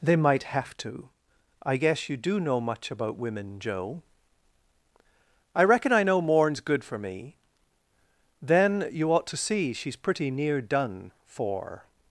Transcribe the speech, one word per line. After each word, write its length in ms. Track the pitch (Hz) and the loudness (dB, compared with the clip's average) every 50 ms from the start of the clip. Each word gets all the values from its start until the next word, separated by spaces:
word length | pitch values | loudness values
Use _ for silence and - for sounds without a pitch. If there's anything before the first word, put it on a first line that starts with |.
They 140 | - 156 170 | 4 4 4
might 280 | 160 151 143 139 131 - | 6 6 4 4 2 -2
have 320 | - - 139 127 - - | -4 -4 -4 -4 -6 -14
to. 320 | - - 117 120 131 - - _ _ _ _ _ _ _ _ _ _ - | -12 -12 -12 -12 -12 -16 -18 _ _ _ _ _ _ _ _ _ _ -4
I 140 | - 135 | -2 -2
guess 320 | 131 151 156 160 151 - - | 2 2 2 0 0 -4 -6
you 80 | 143 | -8
do 220 | 123 113 180 202 208 | -4 -2 -2 -2 -2
know 200 | 175 147 127 123 | 0 0 0 0
much 300 | 120 117 113 - - - | 0 -2 -6 -6 -8 -12
about 260 | 131 110 117 107 - | -6 -4 -4 -4 -4
women, 420 | - 120 117 107 104 101 98 101 98 | -4 -6 -6 -6 -6 -8 -10 -12 -8
Joe."" 420 | 98 113 101 92 90 104 143 175 _ _ _ _ _ _ _ _ _ _ _ _ _ _ _ _ _ _ _ _ _ _ _ _ _ _ _ _ _ _ _ | -6 -6 -4 -4 -6 -6 -8 -12 _ _ _ _ _ _ _ _ _ _ _ _ _ _ _ _ _ _ _ _ _ _ _ _ _ _ _ _ _ _ _
I 80 | - 180 | 4 6
reckon 280 | 196 233 247 - 269 | 6 6 4 4 4
I 120 | 247 220 196 | 4 4 4
know 180 | 190 190 185 | 4 2 2
more'n's 380 | 170 160 160 156 156 151 147 - | 4 4 4 4 4 4 0 -4
good 240 | _ - 147 135 - | _ -2 -2 -2 -2
for 140 | - 123 | -8 -10
me." 360 | 107 104 95 92 95 113 143 _ _ _ _ _ _ _ _ _ _ _ _ _ _ _ _ _ _ _ _ _ _ | -8 -8 -8 -10 -10 -14 -16 _ _ _ _ _ _ _ _ _ _ _ _ _ _ _ _ _ _ _ _ _ _
"Then 480 | - 127 160 180 196 202 202 202 190 - | 2 4 6 6 6 4 2 0 -2 -4
you 200 | - 160 156 160 | -2 -2 2 2
ought 160 | 165 165 - | 2 2 2
to 100 | - - | -2 -8
see 360 | 135 - - 220 208 175 131 110 | -6 -4 -2 0 0 0 -2 -4
she's 220 | - - 143 123 | -6 -8 -10 -10
pretty 360 | _ - 196 180 - 156 135 | _ -4 -4 -2 -2 -2 -4
near 300 | 131 135 147 151 147 139 | -2 -2 -2 -2 -2 -2
done 500 | 120 101 143 139 139 113 95 95 95 92 _ _ _ | -2 0 0 0 0 -2 -6 -10 -14 -16 _ _ _
for." 580 | _ - - 120 101 98 95 - - 87 - - _ _ _ _ _ | _ -8 -4 -4 -2 -2 -4 -6 -10 -14 -16 -18 _ _ _ _ _